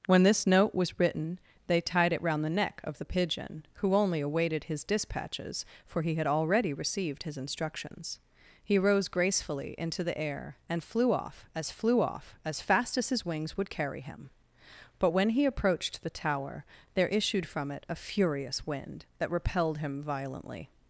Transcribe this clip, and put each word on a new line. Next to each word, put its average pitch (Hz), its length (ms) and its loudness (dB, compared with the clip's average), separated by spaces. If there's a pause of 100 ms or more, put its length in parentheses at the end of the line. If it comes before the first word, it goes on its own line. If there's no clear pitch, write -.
When 185 160 8
this 202 240 6
note 190 260 6
was - 260 -2
written, 170 400 0 (280)
they 175 120 4
tied 175 320 2
it 165 100 0
round 156 220 0
the 156 60 0
neck 180 340 -2
of 151 140 -6
the - 80 -8
Pigeon, - 600 -4 (100)
who 190 180 0
only 190 260 2
awaited 156 440 0
his 151 200 -6
dispatches, - 840 -6 (220)
for - 140 -2
he 156 140 0
had 160 100 0
already 160 480 2
received 151 500 -4
his 147 140 -8
instructions. - 800 -8 (440)
He 202 160 4
rose 196 280 4
gracefully 175 680 -2
into 165 260 -4
the 165 140 -2
air, 143 380 -6 (120)
and 170 160 -4
flew 240 300 2
off - 320 -6 (100)
as 160 160 -4
flew 233 300 2
off - 320 -4 (100)
as 156 160 -4
fast 214 360 2
as 247 120 -2
his 247 160 -2
wings 160 320 -4
would - 140 -4
carry 139 300 -6
him; - 300 -14 (680)
but 175 120 4
when 190 180 4
he 254 160 4
approached - 580 0
the 165 80 -4
tower 139 540 -4 (300)
there 180 120 4
issued 202 400 0
from 143 240 -4
it 143 180 -10
a 170 60 -4
furious 147 720 0
wind - 380 -8 (140)
that - 120 -2
repelled 165 480 0
him 143 240 -4
violently. 135 680 -8 (180)